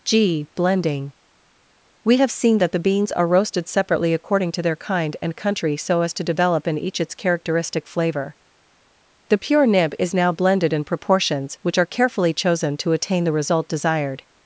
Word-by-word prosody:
G, 180 -9 +2
Blending. 170 -7 0 0.9
We 235 +2 +5
have 270 -2 +3
seen 230 -2 +3
that 180 -5 +1
the 180 - -1
beans 200 +3 +1
are 175 0 +1
roasted 180 -1 +1
separately 170 -3 +1
according 185 +2 -1
to 170 - -4
their 165 -2 0
kind 165 -3 -3
and 165 -1 -4
country 180 -8 -2
so 170 +2 0
as 170 0 -1
to - - -4
develop 170 -1 0
in 155 -2 -1
each 185 +3 -5
its 165 -1 -3
characteristic 165 -3 -2
flavour. 165 -5 -3 0.9
The 210 - +5
pure 295 +6 +3
nib 185 -8 +3
is 180 - -1
now 180 -1 +3
blended 185 -1 +2
in 150 -1 -1
proportions 170 -6 -1
which 175 0 -2
are 180 - +5
carefully 195 -5 +1
chosen 165 -3 0
to 165 +1 -1
attain 175 +2 0
the 165 - +1
result 155 +2 0
desired. 155 -4 -2
170 Hz, 180 wpm, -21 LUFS, 160-190 Hz, 0.9 s, We